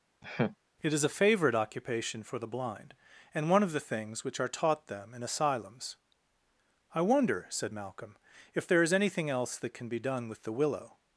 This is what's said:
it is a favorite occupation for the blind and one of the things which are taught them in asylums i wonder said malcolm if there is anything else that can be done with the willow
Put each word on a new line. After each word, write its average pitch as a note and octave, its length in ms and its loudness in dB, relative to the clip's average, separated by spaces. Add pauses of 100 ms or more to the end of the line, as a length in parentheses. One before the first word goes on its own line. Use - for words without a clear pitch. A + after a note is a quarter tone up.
(800)
it D3+ 120 0
is D3 100 2
a C#3+ 60 2
favorite F#3 460 4
occupation A2+ 680 -2
for B2+ 160 -8
the A2+ 80 -8
blind A#2+ 460 -8 (400)
and D#3+ 160 -2
one G3+ 140 8
of E3 100 -2
the C#3+ 80 0
things A2 420 -6
which C3 160 -6
are B2+ 80 0
taught D#3 380 0
them G2+ 280 -10
in A#2+ 80 -10
asylums B2 760 -2 (960)
i E3 80 0
wonder F#3+ 480 2
said G#2+ 240 -4
malcolm G#2 440 -12 (380)
if - 140 -4
there E3+ 160 6
is E3 100 4
anything F#3+ 340 2
else B2+ 300 -2
that A#2+ 160 -6
can A#2+ 160 -10
be A#2 80 -2
done A#2+ 320 -4
with G#2+ 140 -12
the A2 80 -4
willow A#2+ 460 -2 (180)